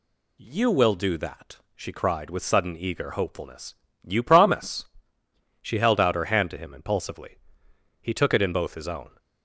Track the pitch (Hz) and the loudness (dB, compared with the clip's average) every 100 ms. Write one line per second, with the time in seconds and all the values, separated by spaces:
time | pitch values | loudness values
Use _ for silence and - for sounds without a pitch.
0 | _ _ _ _ - 156 247 160 117 95 | _ _ _ _ -10 -2 2 6 4 4
1 | 98 82 78 67 - - _ _ - - | -2 -2 -6 -10 -20 -20 _ _ -12 -2
2 | 95 82 78 90 - 104 90 82 92 85 | 0 0 -4 -8 0 0 0 -6 -6 -6
3 | 71 - 90 - 69 64 - _ _ _ | -8 -6 -6 -8 -16 -16 -20 _ _ _
4 | - 101 120 165 196 131 - - - - | -4 -4 6 8 8 2 -4 -12 -14 -20
5 | _ _ _ _ _ _ - 107 117 104 | _ _ _ _ _ _ -6 0 2 4
6 | 90 85 82 107 90 76 78 67 82 101 | 2 0 0 0 -2 -6 -12 -14 -4 -4
7 | - 78 60 - - _ - _ _ _ | -4 -12 -16 -20 -20 _ -20 _ _ _
8 | - 113 139 117 95 87 85 80 78 80 | -8 -2 2 2 2 0 -4 -6 -8 -10
9 | 60 _ _ _ | -12 _ _ _